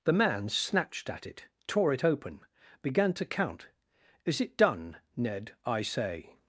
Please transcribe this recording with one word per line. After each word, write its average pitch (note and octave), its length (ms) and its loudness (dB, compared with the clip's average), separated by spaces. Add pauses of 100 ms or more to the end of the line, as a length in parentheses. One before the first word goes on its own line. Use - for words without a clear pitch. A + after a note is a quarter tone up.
The D#3+ 100 4
man A#2+ 360 2
snatched - 600 -2
at - 180 -10
it, - 220 -14 (200)
tore F3+ 240 2
it B2+ 120 0
open, C3 380 0 (400)
began F3+ 320 2
to - 120 -4
count. - 420 -4 (580)
"Is D#3+ 140 0
it - 160 -2
done, E2+ 420 2 (180)
Ned, G#2+ 400 -4 (100)
I A2+ 160 0
say?" F#2+ 560 -4 (100)